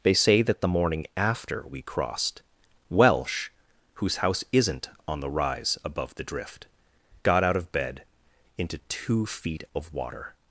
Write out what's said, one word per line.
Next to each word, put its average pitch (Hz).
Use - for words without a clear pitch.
They 98
say 107
that 113
the 98
morning 85
after -
we 67
crossed, -
Welsh, 90
whose -
house 92
isn't 104
on 76
the 69
rise 69
above 71
the -
drift, -
got 92
out 90
of 87
bed 67
into 85
two 110
feet -
of 78
water. 62